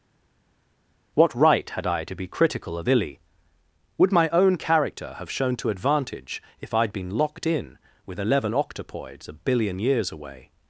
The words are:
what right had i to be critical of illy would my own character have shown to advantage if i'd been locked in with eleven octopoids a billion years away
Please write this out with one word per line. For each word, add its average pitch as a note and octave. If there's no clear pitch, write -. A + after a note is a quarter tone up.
what D#3+
right B2+
had -
i E2+
to F#2
be F2+
critical -
of E2+
illy F#2+
would F#3
my E3
own F#3
character C#3
have F2+
shown B2+
to A#2
advantage G2
if -
i'd A2+
been F2+
locked D3
in F#2+
with F#2
eleven A2
octopoids F2
a D#2+
billion G2+
years A#2
away C#2